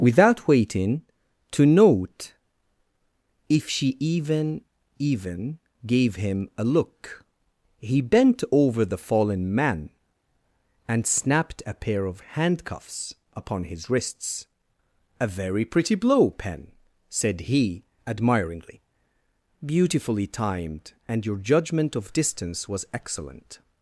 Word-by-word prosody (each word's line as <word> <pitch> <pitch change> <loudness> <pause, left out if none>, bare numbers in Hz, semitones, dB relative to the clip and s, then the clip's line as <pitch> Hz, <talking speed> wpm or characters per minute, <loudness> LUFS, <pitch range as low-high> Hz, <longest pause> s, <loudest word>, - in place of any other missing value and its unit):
Without 185 - +6
waiting 115 -1 +2 0.5
to 145 - +4
note 155 - +5 1.2
if 155 -1 +2
she 135 -1 0
even 155 0 -1 0.4
even 125 - -4 0.3
gave 120 -2 +2
him 95 0 -4
a - - -4
look, - - -2 0.5
he 130 +5 0
bent 245 - +5
over 130 -5 +4
the 95 -4 -7
fallen 100 -3 0
man 110 - 0 1.0
and 115 -1 -1
snapped 155 +4 +1
a 105 - -8
pair 100 -4 -3
of 95 +1 -8
handcuffs 170 +2 -3 0.2
upon 90 -3 -7
his 85 +1 -12
wrists. 125 -2 -3 0.7
"A 125 - 0
very 95 +3 -3
pretty 170 +5 +1
blow, 250 +7 +5
Pen," - - -11 0.4
said 100 -4 -2
he, 110 -10 +1 0.2
admiringly. 110 -8 -1 0.8
"Beautifully 150 - 0
timed, 90 -9 -6 0.2
and 115 -1 -3
your 105 -2 -4
judgment 155 - +1
of 110 -6 -7
distance 100 - -2
was 100 -2 -5
excellent." - - -9
115 Hz, 110 wpm, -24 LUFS, 100-155 Hz, 1.2 s, Without